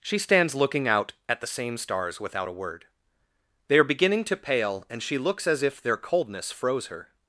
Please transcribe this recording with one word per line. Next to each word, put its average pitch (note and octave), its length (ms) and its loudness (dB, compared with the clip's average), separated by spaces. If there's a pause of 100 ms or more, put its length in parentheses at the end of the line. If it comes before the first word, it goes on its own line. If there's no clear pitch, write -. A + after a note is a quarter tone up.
She - 160 -4
stands F3 380 4
looking C#3 320 2
out G#2+ 260 2 (160)
at A#2+ 100 0
the A2+ 80 -8
same A#2+ 300 -6
stars F#2 420 -4
without G2 300 -4
a F2+ 40 -8
word. F2+ 340 -8 (800)
They D3 100 6
are D3+ 60 8
beginning F#3 420 2
to F#3 100 -2
pale, G#2 540 -2
and A#2 140 -8
she C#3+ 140 -4
looks F3 280 -2
as D#3 160 2
if C#3 180 -2
their A2+ 180 0
coldness G#2 540 -2
froze B2+ 360 -2
her. F2 220 -14 (180)